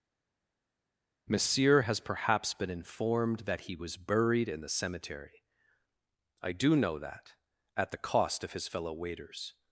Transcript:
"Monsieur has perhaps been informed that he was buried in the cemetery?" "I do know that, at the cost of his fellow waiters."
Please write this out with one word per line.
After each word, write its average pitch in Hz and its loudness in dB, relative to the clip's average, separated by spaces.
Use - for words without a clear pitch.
"Monsieur 135 6
has 110 0
perhaps - 0
been 92 -4
informed 113 -2
that 95 -4
he 92 -8
was 82 -8
buried 113 2
in 78 -6
the 73 -10
cemetery?" 82 -6
"I 92 -2
do 131 4
know 92 2
that, - -12
at 101 -2
the - -8
cost - 0
of 90 -10
his 90 -4
fellow 82 -6
waiters." 82 -10